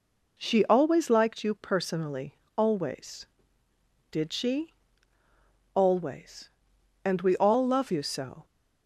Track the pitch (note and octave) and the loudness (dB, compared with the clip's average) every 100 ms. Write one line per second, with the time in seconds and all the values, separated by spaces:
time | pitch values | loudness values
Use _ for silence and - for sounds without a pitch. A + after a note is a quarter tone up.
0 | _ _ _ _ - A3+ - A3+ D4+ E4 | _ _ _ _ 0 0 4 4 4 2
1 | - A3+ A3+ - G#3+ G#3+ - F#3 - E3 | 2 2 2 -2 -6 -6 -4 -4 -2 -6
2 | D3+ C3+ C#3+ _ _ - A3 G#3 D3 - | -6 -8 -10 _ _ 0 0 0 -4 -8
3 | - - - _ _ _ _ _ _ _ | -14 -20 -20 _ _ _ _ _ _ _
4 | _ D#3 D#3+ - B3 C4+ E4 _ _ _ | _ -6 -4 -4 -2 -2 -6 _ _ _
5 | _ _ _ _ _ _ _ G3 F#3+ F#3 | _ _ _ _ _ _ _ 2 4 2
6 | D#3+ D3 - - - _ _ _ _ _ | -2 -10 -18 -20 -20 _ _ _ _ _
7 | G3 F#3 F#3+ F3+ G3+ A#3+ B3+ C4 C4 E3 | -2 0 2 4 4 2 2 0 -2 -4
8 | - - B2+ - - _ _ _ | -4 -8 -10 -14 -20 _ _ _